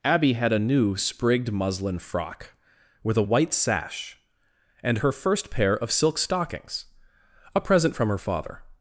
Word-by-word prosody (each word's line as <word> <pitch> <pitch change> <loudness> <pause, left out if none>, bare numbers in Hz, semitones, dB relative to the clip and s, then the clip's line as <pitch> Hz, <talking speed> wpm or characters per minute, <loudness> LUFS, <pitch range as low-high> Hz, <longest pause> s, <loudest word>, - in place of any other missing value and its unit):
Abby 150 -6 +4
had 115 -1 0
a 110 - +3
new 110 -3 +2
sprigged 120 +4 +1
muslin 95 -2 -3
frock, - - -8 0.5
with 110 +1 -1
a 110 - +5
white 120 +11 +2
sash, - - -1 0.6
and 120 -2 0
her 140 +5 +2
first 190 +10 -1
pair 100 -4 +2
of 115 +1 -5
silk 155 +4 +3
stockings, 175 -3 -2 0.7
a - - +3
present 175 -5 +3
from 115 -4 0
her 100 -2 -1
father. - - -6
120 Hz, 155 wpm, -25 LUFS, 105-145 Hz, 0.7 s, a